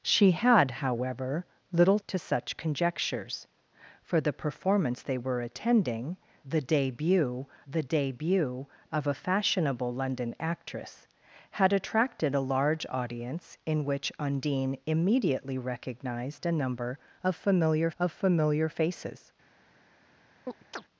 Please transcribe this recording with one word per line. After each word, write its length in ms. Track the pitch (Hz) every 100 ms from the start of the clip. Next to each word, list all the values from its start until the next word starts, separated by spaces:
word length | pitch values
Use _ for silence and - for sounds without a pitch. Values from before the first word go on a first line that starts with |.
She 300 | - - 196
had, 400 | 170 240 220 135
however, 720 | 120 135 120 127 127 131 156 - _ _
little 280 | 170 175 208 -
to 100 | 180
such 400 | - 131 - -
conjectures, 880 | 160 143 170 - - 120 107 - - _ _ _ - -
for 180 | - 165
the 120 | 147
performance 720 | - 151 - 185 202 143 123
they 160 | - 127
were 240 | 131 123
attending 760 | 120 - 233 240 147 113 135 185 _ _ 135
the 160 | 156
debut 840 | 127 151 135 120 160 185 131 123 135 - -
the 160 | 160
debut 840 | 135 156 139 123 160 190 135 127 139 - _
of 160 | 156 143
a 80 |
fashionable 760 | 139 - 196 208 - 151 123 123
London 420 | 123 135 127 120 -
actress 680 | 160 170 - 120 - - _ _ _ - -
had 200 | - 190
attracted 600 | 196 - 220 262 - 147
a 60 | 139
large 460 | 135 131 143 160 -
audience 720 | 131 120 120 120 156 - - -
in 180 | 156
which 280 | 143 139 - -
Undine 580 | 143 139 147 139 131 131 -
immediately 720 | 160 175 254 202 131 135 131
recognized 880 | 123 123 - 117 131 120 127 - 170
a 60 |
number 460 | 165 131 123 120 131 - _
of 140 | 185 180
familiar 540 | 208 190 160 156 165 -
of 140 | 175
familiar 560 | - 190 170 151 151 160
faces. 640 | - 165 - - - - _ _ _ _ _ _ _ _ _ _ _ - - _ - -